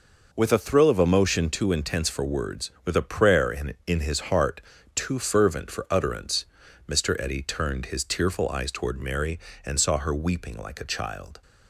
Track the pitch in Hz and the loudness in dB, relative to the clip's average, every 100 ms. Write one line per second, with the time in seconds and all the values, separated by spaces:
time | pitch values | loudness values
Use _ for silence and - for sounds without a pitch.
0 | _ _ _ - 113 117 - 143 156 98 | _ _ _ 0 4 4 4 6 6 6
1 | 87 95 95 - 80 - 101 82 73 87 | 6 6 4 2 -2 0 0 0 0 -2
2 | 80 - 69 71 50 50 - _ - 85 | -2 -4 -2 -2 -4 -8 -12 _ -2 0
3 | - - 107 85 60 69 71 - - 85 | -2 4 6 6 2 -2 -8 -8 -2 -2
4 | 76 71 - 90 67 - - - _ - | 0 -4 0 0 0 -2 -20 -20 _ -8
5 | - 131 - 104 101 - - - - 92 | -4 -4 0 4 4 2 -8 -10 -2 0
6 | 73 55 - - - _ - - - - | 0 -4 -4 -6 -6 _ -20 -20 -4 -2
7 | - - 65 69 67 - 78 65 - 67 | 0 -2 -4 -6 -6 -4 -4 -4 -6 -6
8 | - - - - 87 69 64 - 62 65 | -4 0 0 0 -2 -2 -6 -4 -4 -4
9 | 65 69 78 85 - - - 71 - 76 | -4 -2 -2 -6 -12 -14 -4 0 2 0
10 | 71 73 85 87 - 53 52 - - - | 0 -2 -2 -2 -6 -12 -12 -12 -8 -6
11 | 53 50 50 - _ _ | -6 -8 -16 -20 _ _